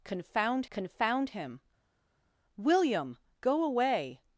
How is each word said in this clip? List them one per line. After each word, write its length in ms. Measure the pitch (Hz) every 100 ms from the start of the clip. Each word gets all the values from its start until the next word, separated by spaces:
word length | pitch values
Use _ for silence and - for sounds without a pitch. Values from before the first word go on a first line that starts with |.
Confound 640 | - 185 165 226 220 254 254
confound 600 | - 185 _ 226 262 269
him. 300 | 208 139 123 _ _ _ _ _ _ _ _ _ -
"William," 600 | 226 359 330 190 135 117 _ _
"go 240 | 254 302
away." 580 | 320 240 262 226 135 127 _